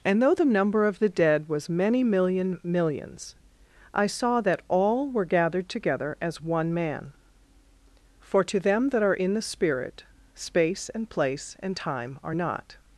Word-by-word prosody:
And 200 Hz, +4 st, +3 dB
though 275 Hz, +5 st, +6 dB
the 360 Hz, -2 st, +3 dB
number 210 Hz, -3 st, +4 dB
of 210 Hz, -3 st, 0 dB
the 215 Hz, -, +3 dB
dead 155 Hz, -5 st, +3 dB
was 150 Hz, +1 st, -4 dB
many 205 Hz, +9 st, +2 dB
million 185 Hz, -4 st, +1 dB
millions, 175 Hz, -5 st, -3 dB, 0.6 s
I 205 Hz, +1 st, +3 dB
saw 240 Hz, +3 st, +1 dB
that 180 Hz, -7 st, +1 dB
all 215 Hz, +10 st, +2 dB
were 220 Hz, -7 st, -1 dB
gathered 180 Hz, +1 st, +1 dB
together 150 Hz, -, -3 dB
as 165 Hz, -2 st, -5 dB
one 165 Hz, 0 st, -1 dB
man. 155 Hz, -4 st, -4 dB, 1.1 s
For 195 Hz, -2 st, +2 dB
to 200 Hz, +3 st, -1 dB
them 205 Hz, +8 st, +2 dB
that 235 Hz, -5 st, +1 dB
are 195 Hz, -2 st, +4 dB
in 185 Hz, +1 st, 0 dB
the 220 Hz, -, -1 dB
Spirit, 205 Hz, -, -3 dB, 0.3 s
Space 175 Hz, +2 st, -1 dB
and 225 Hz, 0 st, -6 dB
Place 135 Hz, +1 st, -3 dB
and 190 Hz, 0 st, -5 dB
Time 135 Hz, -3 st, -6 dB
are 160 Hz, -, -6 dB
not. 165 Hz, -2 st, -4 dB
185 Hz, 165 wpm, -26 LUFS, 165-210 Hz, 1.1 s, though